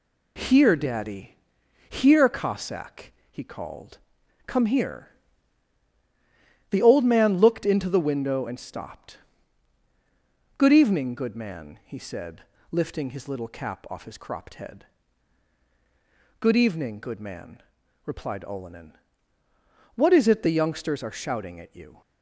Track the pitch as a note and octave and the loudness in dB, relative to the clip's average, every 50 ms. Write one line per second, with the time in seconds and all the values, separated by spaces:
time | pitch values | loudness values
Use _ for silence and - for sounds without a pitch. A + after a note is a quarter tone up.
0 | _ _ _ _ _ _ _ - - - C4 C4+ D4 A#3 E3+ C#3+ D3+ C3+ A#2+ A2 | _ _ _ _ _ _ _ -12 0 4 6 6 8 6 4 2 0 -4 -4 -4
1 | G#2 A2 G2+ G2 - - _ _ _ _ _ _ _ _ _ _ _ _ - - | -6 -8 -10 -12 -14 -18 _ _ _ _ _ _ _ _ _ _ _ _ -8 4
2 | - C4+ D4+ D#4 C#4 A#3+ - - - C3 G2+ - - - G#2+ F2 - - _ - | 6 6 8 8 6 4 2 -2 -6 -6 -6 -6 -10 -10 -10 -12 -12 -14 _ -20
3 | - - _ _ _ _ _ - - - - - F2 D2+ D2+ - - - - _ | -20 -20 _ _ _ _ _ -14 -14 -12 -12 -12 -12 -10 -12 -16 -16 -20 -20 _
4 | _ _ _ _ _ _ _ _ _ - - B3+ A#3+ G3+ B3 C#4 F3+ G2 C#2 A#1+ | _ _ _ _ _ _ _ _ _ -4 -2 0 0 2 0 0 -2 -4 -8 -14
5 | - _ _ _ _ _ _ _ _ _ _ _ _ _ _ _ _ _ _ _ | -18 _ _ _ _ _ _ _ _ _ _ _ _ _ _ _ _ _ _ _
6 | _ _ _ _ _ _ _ _ _ _ _ _ _ _ - F#3+ A3 A#3 C4 D4 | _ _ _ _ _ _ _ _ _ _ _ _ _ _ -2 6 6 8 6 8
7 | A#3+ B3 A#3 A3+ A3 G#3+ F#3+ F3 G3+ A3+ A3+ - - G3+ G3 G3+ F3+ F#3 E3+ F#3 | 4 4 4 4 4 2 4 4 4 4 4 2 0 0 0 2 0 0 0 2
8 | D#3 D3+ C#3+ C#3+ C3+ C3+ C3+ C3+ B2 A2 B2 B2 - - - A2+ D#2+ - - _ | 2 2 -2 0 -2 -2 -2 -2 -2 -6 -8 -12 -14 -12 -12 -12 -12 -12 -16 _
9 | _ - - - _ _ _ _ _ _ _ _ _ _ _ _ _ _ _ _ | _ -20 -20 -20 _ _ _ _ _ _ _ _ _ _ _ _ _ _ _ _
10 | _ _ _ _ _ _ _ _ _ _ _ - C#4 C#4 C#4+ D#4 D4+ A3 G3 D#3 | _ _ _ _ _ _ _ _ _ _ _ 2 4 6 8 8 6 6 2 0
11 | C3 B2+ A#2+ - C3+ A#2+ G2+ A2+ A2 G#2 F#2 E2 D#2 D2+ D2+ - _ _ C#3+ C3 | -2 -4 -4 -6 -6 -6 -6 -8 -10 -8 -10 -12 -12 -16 -18 -20 _ _ -14 -14
12 | - - - G#2 F2 E2+ E2+ - - _ _ _ _ _ - E3+ D#3+ - - D#3+ | -12 -10 -10 -10 -10 -10 -14 -16 -20 _ _ _ _ _ -4 -4 -4 -4 -6 -8
13 | C#3+ C3 C3+ C#3 - - C3+ A#2+ A#2 A2+ - - C3+ A2 F#2+ _ - - F#2+ F#2 | -8 -8 -8 -12 -10 -8 -8 -8 -8 -10 -10 -10 -8 -8 -8 _ -12 -14 -14 -14
14 | - A#2 - - - - B2 E2+ - - - - - - - G3 - _ _ _ | -14 -18 -18 -18 -12 -10 -10 -10 -10 -16 -16 -14 -14 -14 -16 -20 -20 _ _ _
15 | _ _ _ _ _ _ _ _ _ _ _ _ _ _ _ _ _ _ _ _ | _ _ _ _ _ _ _ _ _ _ _ _ _ _ _ _ _ _ _ _
16 | _ _ _ _ _ _ _ _ - A3+ A3 A#3+ A#3+ A3+ E3 E3 C#3+ A#2 G#2+ G#2 | _ _ _ _ _ _ _ _ 2 4 4 4 4 2 0 -2 -6 -6 -8 -8
17 | - C3 A2+ G2 G#2+ G#2 F#2 E2+ F2+ F2 - - _ _ _ _ _ _ _ _ | -8 -10 -10 -8 -8 -10 -10 -12 -14 -16 -20 -20 _ _ _ _ _ _ _ _
18 | _ - C#3 - - B2+ G#2 G2 F2 - G2+ F#2+ F#2 F2 F2 E2+ E2 D#2 _ _ | _ -12 -12 -8 -8 -8 -8 -8 -8 -10 -10 -10 -10 -12 -16 -18 -18 -20 _ _
19 | _ _ _ _ _ _ _ _ _ _ _ _ _ _ _ _ _ _ _ - | _ _ _ _ _ _ _ _ _ _ _ _ _ _ _ _ _ _ _ 0
20 | C4+ F4 F4+ D#4+ G3+ A3 G#3+ A3 - E3+ E3 D#3 D#3 D#3+ D#3 - - D#3+ D3 C3 | 4 6 6 6 6 4 2 2 2 0 0 0 0 -2 -4 -6 -6 -6 -6 -6
21 | - A2 - - - D#3 B2+ A2+ F#2+ F2+ F2 E2+ E2+ - _ F2 D#2 D2+ B1+ - | -6 -10 -10 -10 -6 -6 -6 -6 -6 -10 -14 -16 -18 -18 _ -20 -20 -20 -20 -20
22 | _ _ _ _ | _ _ _ _